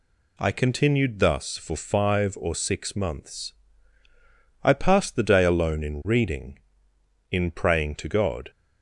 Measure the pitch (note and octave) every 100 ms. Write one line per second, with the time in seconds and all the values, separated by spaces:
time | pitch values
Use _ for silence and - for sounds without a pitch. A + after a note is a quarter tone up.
0 | _ _ _ _ G2 - B2+ B2 D3 C#3+
1 | C3+ G#2 F#2 C#2 - - - D#2 - G#2
2 | G2+ G#2 G2+ - F2 D#2+ - F#2+ - G#2
3 | F#2 C#2 - - - _ _ _ _ _
4 | _ _ _ _ _ _ C3+ C#3 F3+ F#3+
5 | - - G#2+ G2 F2+ F2 E2 D#2 D2+ D2
6 | F#2+ A#2+ G#2 C#2 B1+ C2+ _ _ _ _
7 | _ _ _ F#2 F2+ - F2+ E2 D2+ D2
8 | D2+ G2+ G2 A#1 - _ _ _